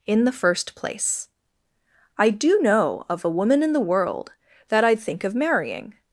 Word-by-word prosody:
In 220 +3 +2
the 250 - +2
first 180 -9 -1
place, - - -3 0.9
I 210 +2 +5
do 310 - +2
know 215 - +1
of 175 0 -5
a 170 - 0
woman 215 - +2
in 310 -1 +1
the 300 - +1
world 185 -5 -2 0.4
that 220 0 +3
I'd 225 -1 +4
think 190 -5 -8
of 195 +3 -4
marrying. 260 -6 -2
220 Hz, 175 wpm, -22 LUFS, 195-260 Hz, 0.9 s, I